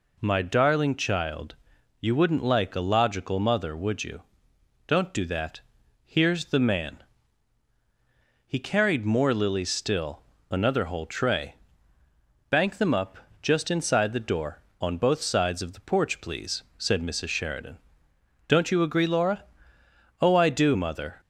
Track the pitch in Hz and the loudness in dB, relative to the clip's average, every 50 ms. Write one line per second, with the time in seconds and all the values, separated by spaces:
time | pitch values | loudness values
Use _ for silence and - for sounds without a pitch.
0 | _ _ _ _ - 104 98 95 90 87 117 120 131 143 156 151 151 143 131 - | _ _ _ _ 0 0 0 0 0 0 2 4 4 4 2 2 0 -2 -2 -2
1 | - - 104 90 82 80 76 78 76 73 - _ _ _ _ _ _ _ _ _ | -2 -2 0 -2 -2 -4 -6 -8 -12 -14 -16 _ _ _ _ _ _ _ _ _
2 | 104 110 120 139 175 175 160 131 107 123 127 113 98 - - 92 90 95 104 113 | -2 0 2 2 2 2 2 0 0 2 2 2 0 0 -4 -4 -2 2 2 2
3 | 117 113 107 95 - - 95 95 101 117 120 107 87 80 76 80 92 107 107 - | 2 2 0 -6 -4 -2 -2 0 2 2 0 0 -2 -6 -8 -4 -4 -4 -4 -4
4 | - - - - - _ _ _ _ _ _ _ _ _ _ _ _ - 147 180 | -8 -10 -12 -14 -18 _ _ _ _ _ _ _ _ _ _ _ _ -2 0 0
5 | 185 185 - 113 90 82 87 80 78 80 - - _ _ _ _ _ _ _ _ | 0 -2 -4 -4 -4 -2 -4 -4 -4 -6 -10 -16 _ _ _ _ _ _ _ _
6 | _ _ - 160 160 170 175 170 151 - - 139 127 117 98 87 80 71 65 - | _ _ 0 2 2 2 0 -2 -4 -2 0 2 2 2 2 0 -2 -6 -12 -16
7 | - _ _ _ _ _ _ _ _ _ _ _ _ _ _ _ _ _ _ _ | -20 _ _ _ _ _ _ _ _ _ _ _ _ _ _ _ _ _ _ _
8 | _ _ _ _ _ _ _ _ _ _ - 127 - - - 208 214 208 170 123 | _ _ _ _ _ _ _ _ _ _ -6 -6 -6 -2 0 2 2 2 0 0
9 | 104 107 107 120 139 139 120 107 104 101 98 95 90 - - - - - 104 87 | 0 0 2 2 4 2 2 2 2 0 0 0 -2 -2 -6 -6 -2 -2 -2 0
10 | 80 73 71 - _ _ _ _ _ _ 92 92 101 123 135 127 92 80 90 82 | -2 -4 -8 -12 _ _ _ _ _ _ -2 0 0 2 2 0 -2 -2 -4 -8
11 | 80 - - - 131 127 104 78 73 - - _ - _ _ _ _ _ _ _ | -8 -8 -4 -2 0 0 0 0 -4 -8 -16 _ -20 _ _ _ _ _ _ _
12 | _ _ _ _ _ _ _ _ _ _ - - 185 202 - - 226 180 123 95 | _ _ _ _ _ _ _ _ _ _ 2 2 2 2 0 0 0 2 2 0
13 | 95 - - - - _ - _ - - 156 151 - - 175 170 156 - 131 113 | 0 -4 -8 -20 -20 _ -20 _ 0 0 0 0 0 -2 -4 -2 0 2 2 2
14 | 107 107 113 123 110 - 98 82 76 73 - - _ _ _ _ 95 87 87 85 | 2 2 -2 -6 -2 -2 -2 -2 -2 -6 -8 -12 _ _ _ _ -4 -2 0 2
15 | 120 127 151 147 - - - 101 90 90 90 90 95 85 87 - _ - 190 196 | 2 2 2 0 -2 0 0 2 2 0 -2 -4 -8 -10 -12 -16 _ -2 0 0
16 | 165 - - - - 85 78 58 - - - - - _ _ _ - - 107 85 | 0 0 -4 -8 -6 -10 -8 -8 -8 -8 -8 -8 -10 _ _ _ 0 0 0 0
17 | 85 82 - - - 85 - - - 78 69 65 - 67 85 - _ _ _ _ | 0 -4 -6 -6 -6 -6 -6 -6 -4 -6 -6 -8 -10 -14 -18 -18 _ _ _ _
18 | _ _ _ _ _ _ _ _ _ - 143 170 170 - 185 175 170 156 147 165 | _ _ _ _ _ _ _ _ _ 2 2 2 4 2 0 0 0 0 0 0
19 | 165 165 170 165 170 185 202 - - - _ _ - - _ _ _ _ _ _ | 0 2 0 0 0 0 -2 -6 -10 -20 _ _ -20 -20 _ _ _ _ _ _
20 | _ _ _ _ - 180 180 175 170 165 135 123 151 147 135 98 87 82 78 76 | _ _ _ _ 4 4 6 6 4 4 4 4 4 4 4 2 0 -2 -4 -6
21 | 73 78 - - _ | -8 -10 -10 -14 _